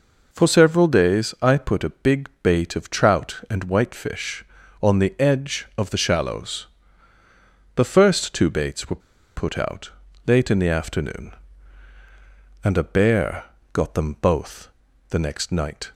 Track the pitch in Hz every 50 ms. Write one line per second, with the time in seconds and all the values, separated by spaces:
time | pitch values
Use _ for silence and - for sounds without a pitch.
0 | _ _ _ _ _ _ _ - 165 160 - 175 160 156 160 170 175 165 135 95
1 | 87 90 95 107 110 - - _ - 127 135 139 - - 104 90 - 80 - _
2 | _ 131 139 139 139 - _ _ - 92 87 85 85 - - - - - - -
3 | - 110 95 80 - - - - - _ 113 95 92 90 92 104 123 - - -
4 | - - - - - - - - - _ - - - - _ _ - 104 101 95
5 | 98 95 - - 135 143 139 131 139 139 - - - - _ - 101 - - 95
6 | - - 92 80 69 62 53 57 - - - - - _ _ _ _ _ _ _
7 | _ _ _ _ _ _ _ _ _ _ _ _ _ _ _ - 123 - - 185
8 | 202 202 170 - - - - - 95 82 - 80 73 71 - - - - 90 -
9 | _ _ _ _ _ _ _ - - 82 - - - - - - - - - -
10 | - - - - _ - 120 127 123 - 113 95 90 85 82 80 - - - -
11 | 76 - - - - 80 - - - - - - - - - - - - - -
12 | - - - - - - - - _ - - - - 107 95 87 78 - _ 98
13 | 101 113 117 104 71 50 85 - - - _ _ _ _ _ - 80 - - -
14 | 80 76 73 _ - 90 85 69 - - - - - - _ _ _ _ _ _
15 | _ _ - 87 78 73 71 - - - 92 85 76 76 73 _ - - -